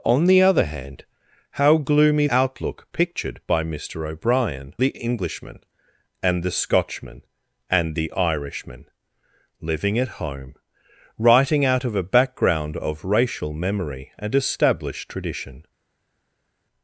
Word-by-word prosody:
On 130 Hz, +8 st, +3 dB
the 185 Hz, +1 st, +7 dB
other 190 Hz, 0 st, +5 dB
hand, 70 Hz, -2 st, -10 dB, 0.5 s
how 145 Hz, +3 st, +5 dB
gloomy 150 Hz, 0 st, +3 dB
outlook 130 Hz, +1 st, -1 dB
pictured -, -, -2 dB
by 80 Hz, -1 st, +2 dB
Mister 80 Hz, 0 st, -6 dB
O'Brien 80 Hz, -, -2 dB
the 130 Hz, +3 st, +3 dB
Englishman 115 Hz, -, -5 dB, 0.6 s
and 90 Hz, -2 st, +1 dB
the 90 Hz, -, -1 dB
Scotchman -, -, -1 dB, 0.5 s
and 85 Hz, -4 st, +1 dB
the 80 Hz, 0 st, -2 dB
Irishman! 75 Hz, -7 st, -3 dB, 0.7 s
"Living 80 Hz, +7 st, -2 dB
at 130 Hz, +1 st, -2 dB
home, 70 Hz, -3 st, -7 dB, 0.6 s
writing 135 Hz, +5 st, +5 dB
out 130 Hz, 0 st, +2 dB
of 120 Hz, -4 st, -3 dB
a 95 Hz, -1 st, -3 dB
background 105 Hz, -, +2 dB
of 75 Hz, +2 st, -5 dB
racial 105 Hz, -6 st, 0 dB
memory 80 Hz, -5 st, -4 dB
and 105 Hz, +4 st, -4 dB
established 135 Hz, -2 st, 0 dB
tradition." 65 Hz, -1 st, -7 dB
95 Hz, 120 wpm, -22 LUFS, 75-130 Hz, 0.7 s, the